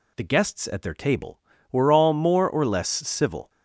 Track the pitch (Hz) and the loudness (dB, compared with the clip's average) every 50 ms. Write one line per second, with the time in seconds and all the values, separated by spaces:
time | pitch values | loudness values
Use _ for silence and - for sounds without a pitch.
0 | _ _ _ - 101 82 135 165 208 - - - - - - 98 - 87 76 - | _ _ _ -12 -6 0 2 2 2 0 -4 -10 -8 -8 -8 -6 -6 -8 -10 -4
1 | - 143 131 - - - - _ _ _ _ _ _ _ - 127 131 147 151 156 | -2 -2 -2 -2 -4 -12 -16 _ _ _ _ _ _ _ 0 2 4 4 6 6
2 | 160 160 156 151 160 170 180 185 190 - - 156 147 117 101 90 85 - - - | 6 4 2 2 2 2 2 2 2 0 0 0 0 0 0 -2 -2 -4 -6 -6
3 | 143 - - - 156 113 82 65 - _ _ _ | -8 -8 -2 -2 -2 -2 -2 -8 -12 _ _ _